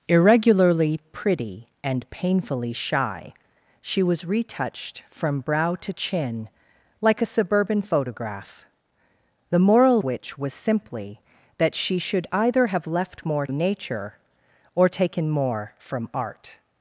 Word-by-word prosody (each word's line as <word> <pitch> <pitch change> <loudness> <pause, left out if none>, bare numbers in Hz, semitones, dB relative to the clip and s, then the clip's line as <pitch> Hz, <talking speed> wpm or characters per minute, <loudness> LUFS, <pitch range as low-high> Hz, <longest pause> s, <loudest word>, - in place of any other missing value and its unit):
Irregularly 175 -4 +6
pretty 120 - -3
and 130 -3 -3
painfully 145 -10 -2
shy, 120 - -2 0.5
she 195 - 0
was 175 -1 0
retouched 220 +6 -4
from 145 -4 -3
brow 155 +5 0
to 195 - -7
chin 125 - -4 0.5
like 220 +1 +4
a - - +4
suburban 205 -1 +1
photograph 120 - -4 0.8
the 175 - +4
moral 230 +4 +7
which 125 -3 -5
was 140 -1 -5
simply 120 - -4 0.4
that 160 -1 +2
she 185 - 0
should 180 +1 -2
either 240 +5 +3
have 180 -6 -3
left 175 +3 -4
more 145 -3 -1
nature 140 - -3 0.6
or 180 +1 +6
taken 175 -3 -1
more 125 -8 -2
from 125 -4 -7
art. - - -7
170 Hz, 120 wpm, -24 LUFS, 130-195 Hz, 0.8 s, moral